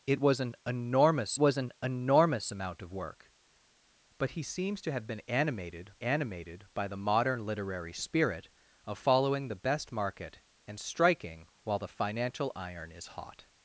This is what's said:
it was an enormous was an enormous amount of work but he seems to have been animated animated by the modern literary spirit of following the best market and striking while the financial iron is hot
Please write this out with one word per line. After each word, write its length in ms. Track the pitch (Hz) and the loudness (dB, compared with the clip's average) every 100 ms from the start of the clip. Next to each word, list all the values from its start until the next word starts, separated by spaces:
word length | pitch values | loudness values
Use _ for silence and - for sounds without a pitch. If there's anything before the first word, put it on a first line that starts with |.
| - | 2
it 120 | 135 | 4
was 200 | 139 131 | 4 4
an 160 | 127 - | -2 -4
enormous 720 | - 123 120 131 151 156 104 - | -4 -4 2 6 6 6 -2 4
was 200 | 147 135 | 4 4
an 160 | 123 - | -4 -4
enormous 680 | 131 123 127 143 170 123 - | -4 -2 6 6 6 2 -4
amount 320 | 98 95 87 | -6 -6 -6
of 100 | 87 | -8
work 400 | 95 85 - - _ _ _ _ _ _ _ _ _ | -6 -8 -10 -20 _ _ _ _ _ _ _ _ _
but 140 | 135 | -4
he 100 | 165 | -4
seems 400 | 147 - 190 202 | -6 -4 -4 -2
to 100 | 165 | -4
have 140 | 131 110 | -4 -4
been 160 | 110 - | -8 -2
animated 640 | 123 156 113 87 82 95 - | 0 0 -2 -6 -10 -14 -6
animated 640 | 117 147 131 87 82 85 - | -2 0 -2 -6 -10 -14 -10
by 140 | - 101 | -6 -4
the 80 | 98 | -2
modern 480 | 101 107 127 123 | 2 4 4 -2
literary 480 | 104 104 98 92 85 | -4 -4 -4 -6 -6
spirit 560 | - - 160 143 85 - _ _ _ | -10 -2 0 2 0 -10 _ _ _
of 140 | - 104 | -10 -2
following 520 | - 131 139 139 135 | 4 4 4 0 -4
the 120 | 98 | -4
best 300 | 131 151 - | -2 -2 -2
market 480 | 113 98 - 82 - _ _ - | -2 -2 -4 -14 -14 _ _ -14
and 140 | 107 | -12
striking 680 | - - 170 170 85 80 85 _ | -10 4 4 4 -6 -12 -20 _
while 160 | - 101 | -2 -2
the 100 | 98 | -2
financial 640 | - 104 113 123 - 139 - | -4 -4 -2 -4 -2 -6 -4
iron 340 | 90 87 80 | -8 -10 -12
is 160 | 85 - | -14 -12
hot 400 | - - - - _ | -12 -12 -16 -20 _